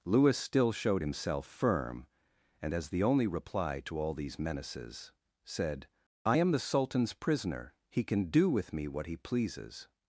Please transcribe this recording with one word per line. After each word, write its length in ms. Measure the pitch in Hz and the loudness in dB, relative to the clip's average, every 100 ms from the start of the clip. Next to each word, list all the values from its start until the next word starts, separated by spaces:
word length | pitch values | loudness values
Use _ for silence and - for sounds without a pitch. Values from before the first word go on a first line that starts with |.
Louis 340 | 90 117 139 127 | 4 6 6 4
still 340 | - 135 120 | 0 2 2
showed 320 | 107 113 95 | 2 0 2
himself 440 | 76 69 - 71 | 0 -4 -2 -4
firm, 600 | - - 123 85 60 62 - _ _ _ _ _ | -6 0 2 2 -2 -10 -14 _ _ _ _ _
and 120 | 78 | -4
as 160 | 82 76 | -4 -2
the 140 | 90 | 0
only 240 | 107 139 110 | 2 4 2
reply 540 | 80 - 104 82 69 | -2 -4 -4 -2 -4
to 180 | - 80 | -6 -4
all 140 | 78 | -2
these 260 | 76 71 71 | -4 -6 -4
menaces, 720 | 78 73 65 - 58 58 - _ _ _ | -4 -4 -8 -12 -12 -14 -20 _ _ _
said, 440 | - - 82 71 - _ _ _ | -12 -4 -4 -4 -12 _ _ _
"I 120 | 107 | 2
am 180 | 139 180 | 4 4
the 80 | 147 | 2
sultan's 540 | - 139 131 127 117 | 2 0 2 0 0
prisoner, 640 | - - 151 92 64 62 _ _ | -2 -2 0 -2 -4 -8 _ _
he 140 | - | -4
can 280 | 113 104 87 | 0 0 4
do 180 | 147 185 | 4 4
with 240 | 120 - | 2 -2
me 140 | 78 73 | -6 -4
what 200 | 69 73 | -6 -6
he 100 | 82 | -8
pleases." 720 | - 123 107 73 55 - - _ | -2 -2 -2 -6 -14 -16 -20 _